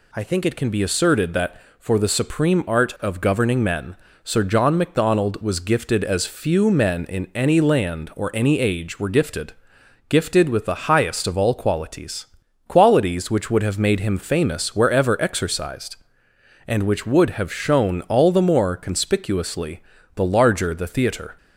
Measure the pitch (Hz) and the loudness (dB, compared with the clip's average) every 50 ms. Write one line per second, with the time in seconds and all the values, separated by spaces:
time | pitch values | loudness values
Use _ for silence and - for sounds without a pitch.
0 | _ _ - 110 104 - 175 185 175 165 - - 135 120 104 104 98 90 - - | _ _ -10 -10 -6 -4 -4 -2 -2 -2 -4 -2 -4 -2 0 -2 -2 -2 0 0
1 | 170 175 156 110 92 85 85 90 87 - - - - - _ _ _ - 117 104 | 2 2 2 2 0 0 -2 -2 -4 -4 -6 -14 -20 -20 _ _ _ 0 0 2
2 | 104 101 - - 120 - - - 151 170 185 175 - - 113 117 123 117 - - | 2 0 0 -2 -4 -6 -4 -2 0 2 2 0 0 0 2 2 0 0 -2 -6
3 | - 104 90 90 - 101 98 107 117 117 123 127 113 95 87 78 65 64 95 - | -6 -6 -6 0 0 0 2 2 0 0 2 0 0 0 -2 -4 -6 -12 -16 -18
4 | - _ _ _ _ - - 117 104 95 104 110 117 143 160 175 175 - - 127 | -20 _ _ _ _ -2 0 0 0 2 2 2 2 2 2 0 -2 -2 0 0
5 | 110 110 110 107 101 104 101 - - 107 95 87 90 98 113 117 - - 117 104 | 2 2 2 2 0 -2 -4 -4 -4 -4 -4 -4 0 0 -2 -2 0 0 -2 0
6 | - - 98 87 - - - - - 151 165 190 202 220 202 147 113 92 87 87 | 0 -2 -2 -2 -4 -6 -10 -8 -2 0 2 2 4 4 4 2 2 2 0 -2
7 | 87 - - 95 90 - _ 117 127 147 160 165 156 147 151 139 101 87 82 80 | -6 -6 -6 -6 -8 -6 _ -2 0 2 2 4 4 2 2 0 0 -2 -4 -8
8 | 78 80 - - 101 95 - 113 113 139 151 - 131 107 90 85 82 85 - - | -10 -12 -8 -6 -6 -4 -2 0 2 2 2 2 0 -2 -2 -4 -6 -10 -8 -6
9 | 101 98 95 139 156 - - 82 76 - - - _ _ _ _ _ _ _ _ | -6 0 0 0 0 0 -6 -12 -12 -12 -16 -20 _ _ _ _ _ _ _ _
10 | _ _ - 156 160 - - 180 175 151 117 107 - - 87 - - - 156 160 | _ _ 0 0 0 4 2 2 4 4 0 -2 -2 -2 -6 -6 0 0 2 2
11 | 117 82 80 - - 98 87 95 98 117 127 - - 110 87 80 80 - - - | 2 0 -4 -6 -6 -4 -2 0 0 0 0 0 -2 -2 -2 -2 -6 -10 -12 -14
12 | 76 - - - - _ - _ _ _ _ _ _ - - 170 196 233 226 147 | -14 -12 -12 -14 -14 _ -20 _ _ _ _ _ _ 2 6 6 8 8 6 4
13 | 101 90 87 90 - - 110 107 - - 113 107 107 107 98 104 104 104 104 95 | 2 2 -2 -4 -4 -2 -2 -2 -2 0 0 0 0 0 -2 0 2 2 2 2
14 | 98 110 98 90 - - 139 170 170 104 78 - - - - 104 113 120 117 131 | 0 -2 -2 -4 -2 -2 0 0 0 0 -2 -4 -6 -6 0 2 2 4 4 2
15 | 135 123 107 - - - - - 98 87 - - 78 69 67 67 - - - - | 2 2 0 0 -2 -4 -4 -6 -4 -4 -4 -6 -6 -10 -10 -14 -14 -16 -18 -20
16 | _ _ _ _ _ _ _ _ _ _ _ _ _ - 117 107 98 104 104 - | _ _ _ _ _ _ _ _ _ _ _ _ _ -4 -2 -2 0 0 -2 -2
17 | - 110 127 170 180 - - - 98 82 - - - - 147 139 113 95 90 87 | -2 2 4 4 4 2 0 -6 -6 -6 -6 -8 -2 0 2 2 2 0 -2 -4
18 | - _ 107 120 151 180 175 190 180 180 165 131 101 92 90 - - 98 90 - | -4 _ 2 4 4 4 4 4 2 4 2 2 2 0 -2 -6 -6 -6 -4 -4
19 | - - 202 196 - - 98 90 82 - - 87 82 78 80 - _ _ _ _ | -2 -2 -2 -4 -2 -2 -2 -2 -2 -4 -6 -8 -8 -8 -10 -14 _ _ _ _
20 | _ _ _ - 95 90 95 110 131 123 104 92 95 85 82 80 - - - 131 | _ _ _ -2 -2 2 4 4 4 4 4 2 -2 -4 -2 -4 -8 -6 -2 -2
21 | 127 110 - - 78 76 - _ _ _ _ | -2 -2 -2 -6 -14 -16 -18 _ _ _ _